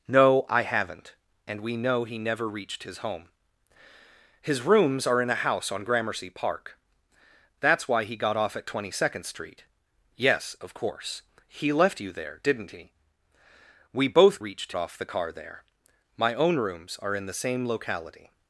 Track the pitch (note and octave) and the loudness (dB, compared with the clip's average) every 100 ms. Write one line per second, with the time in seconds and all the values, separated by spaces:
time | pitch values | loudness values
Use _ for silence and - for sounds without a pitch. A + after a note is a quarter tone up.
0 | - C3+ C3+ C3+ - A#2 A2+ A2+ F#2 E2+ | 6 8 8 6 4 0 2 -2 -2 -8
1 | - _ _ _ - G#2 A2 A#2 B2 B2 | -18 _ _ _ -12 -8 -6 -2 0 0
2 | A2+ A#2 A2 A2+ A2+ G#2 F#2+ - F#2+ F2+ | -2 -4 -4 -2 -4 -6 -10 -12 -12 -8
3 | A2+ F2 E2+ _ _ _ _ _ - - | -8 -8 -12 _ _ _ _ _ -20 -20
4 | - - _ _ - C3+ B2+ G#3+ D#3 C3+ | -20 -20 _ _ -4 -2 4 4 4 2
5 | B2+ B2 B2 A2+ C#3 G2+ - G2+ G#2 A#2+ | 0 2 2 0 0 -2 -4 -6 0 0
6 | A2+ - F#2 - - E2 - - _ _ | 0 -6 -12 -6 -4 -4 -12 -20 _ _
7 | _ _ _ _ _ _ D3 E3 - A#2 | _ _ _ _ _ _ 2 2 2 0
8 | G#2+ A2 A2 G#2+ G#2+ A2+ - A2 G2+ - | 0 -2 0 2 0 -2 -6 -6 -6 -2
9 | D#3 F#2 F2 - E2 - _ _ _ _ | -2 -4 -12 -12 -14 -14 _ _ _ _
10 | _ - B2+ E2+ - - F2+ - A2+ - | _ 0 2 2 -2 -12 -16 -6 -6 -6
11 | - - _ _ _ - D3 D3 F#3+ - | -12 -14 _ _ _ -4 0 4 4 2
12 | G2 F2 D2+ D#2+ C#3+ B2+ G2 F2+ E2 _ | -10 -8 -12 -2 -2 -2 -6 -16 -20 _
13 | _ _ _ _ _ _ - _ _ B2 | _ _ _ _ _ _ -20 _ _ -2
14 | C3+ D#3+ G3 G3 G#2+ G2 - F2+ E2+ - | 4 8 8 6 -10 -10 -6 -4 -4 -6
15 | F#2+ G2 E2 D#2 D#2+ - _ _ _ _ | -6 -4 -4 -8 -14 -18 _ _ _ _
16 | _ - A2+ A#2 E3 D#3+ G#2 E2+ E2+ - | _ -2 0 2 2 2 -2 -6 -14 -8
17 | G2+ G2+ G2 - B2+ B2+ B2 A2 - F#2 | -4 -4 -6 -6 -4 -2 -2 -4 -4 -6
18 | D#2+ - - _ | -8 -18 -20 _